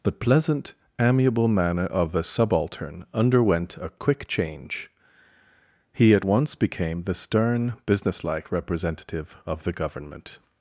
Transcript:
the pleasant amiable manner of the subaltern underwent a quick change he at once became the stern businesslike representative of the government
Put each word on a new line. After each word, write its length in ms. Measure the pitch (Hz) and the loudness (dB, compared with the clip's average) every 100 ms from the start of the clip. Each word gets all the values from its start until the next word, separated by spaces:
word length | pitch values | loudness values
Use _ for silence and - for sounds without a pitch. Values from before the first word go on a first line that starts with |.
the 80 | 104 | -2
pleasant 600 | - - 147 156 147 - - _ - | -2 2 4 4 -2 -4 -18 _ 0
amiable 480 | 117 131 131 117 113 | 2 4 2 2 2
manner 380 | 101 87 87 | 2 2 0
of 260 | 90 90 82 | -2 0 0
the 120 | 85 | 0
subaltern 800 | 82 - 110 82 80 - 73 82 - | -2 0 2 2 0 -8 -12 -12 -8
underwent 640 | - 123 123 110 85 85 - | 0 4 4 4 2 0 -8
a 120 | 95 | -12
quick 380 | _ - 143 - | _ -2 -2 -4
change 640 | - 80 73 65 - - _ _ _ _ _ _ _ _ _ _ | -4 -4 -6 -12 -12 -14 _ _ _ _ _ _ _ _ _ _
he 220 | - 113 | 4 6
at 100 | 101 | 6
once 320 | 95 107 151 - | 4 2 0 -2
became 480 | 104 - 82 85 | -2 -2 -4 -4
the 100 | 92 | -6
stern 600 | 90 - 113 117 120 120 113 - | -6 -2 0 0 -2 -4 -6 -2
businesslike 640 | 101 101 - 80 80 - | 0 0 -4 -4 -6 -4
representative 840 | 90 80 85 85 80 - 82 76 - | -6 -4 -4 -2 -6 -8 -10 -10 -14
of 180 | - 80 | -8 -6
the 100 | - | -6
government 680 | 85 76 69 73 - - - _ _ | -4 -6 -8 -14 -14 -16 -18 _ _